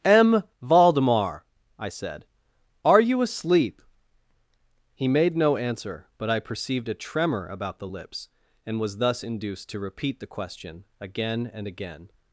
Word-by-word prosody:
"M. 220 +1 +7 0.2
Valdemar," 130 - +5 0.3
I - - -7
said, - - -10 0.6
"are 205 - +8
you 250 +3 +3
asleep?" 195 -8 +1 1.1
He 130 - -3
made 160 +6 +3
no 150 -4 +3
answer, 120 -2 -6
but 110 - -5
I 115 0 +2
perceived 115 +2 -5
a - - -2
tremor 155 - -3
about - - -8
the - - -10
lips, - - -11 0.4
and 110 0 -4
was 105 -2 -4
thus 125 +1 0
induced 105 -4 -8
to 105 - -8
repeat 100 +8 -6
the - - -12
question, 85 +5 -11 0.2
again 115 +4 -4
and 105 -1 -10
again. 90 -2 -12
120 Hz, 145 wpm, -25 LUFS, 105-160 Hz, 1.1 s, are